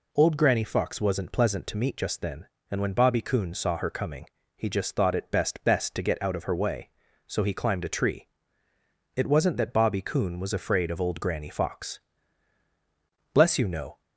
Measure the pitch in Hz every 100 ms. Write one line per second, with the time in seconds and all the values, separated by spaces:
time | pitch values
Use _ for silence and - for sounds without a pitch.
0 | _ - 160 151 147 117 107 117 87 -
1 | 104 98 90 - 117 98 - 107 127 -
2 | 98 - 85 73 - _ _ 101 101 98
3 | 127 117 - 123 90 85 92 85 85 -
4 | 92 69 - _ _ _ 107 98 - -
5 | 95 90 - 98 82 - - 98 - -
6 | 95 92 98 87 - 87 101 65 - _
7 | _ _ _ - 101 95 117 95 85 -
8 | 120 - - _ _ _ _ _ _ _
9 | _ - 110 147 170 110 113 113 113 98
10 | - 143 95 87 98 95 - 98 85 85
11 | 90 85 95 78 76 - 85 - - -
12 | _ _ _ _ _ _ _ _ _ _
13 | _ _ _ 131 170 - 104 85 69 -
14 | _